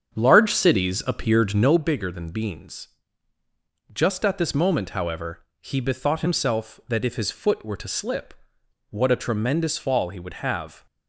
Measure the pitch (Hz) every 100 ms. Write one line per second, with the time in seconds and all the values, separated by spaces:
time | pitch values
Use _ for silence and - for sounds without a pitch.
0 | _ - 117 180 220 - 185 107 92 95
1 | - - 113 113 107 101 123 170 151 135
2 | 92 87 82 104 110 82 87 - - _
3 | _ _ _ _ _ _ _ _ _ 107
4 | 170 - 202 - 165 139 180 151 92 101
5 | 87 82 85 82 _ _ - 135 123 127
6 | 143 156 180 170 131 113 - - - 113
7 | 120 - 104 - 208 - 110 101 - -
8 | 214 240 - - - _ _ _ _ 104
9 | 127 123 - 107 113 156 160 - - 127
10 | 87 92 87 - 135 92 80 - _ _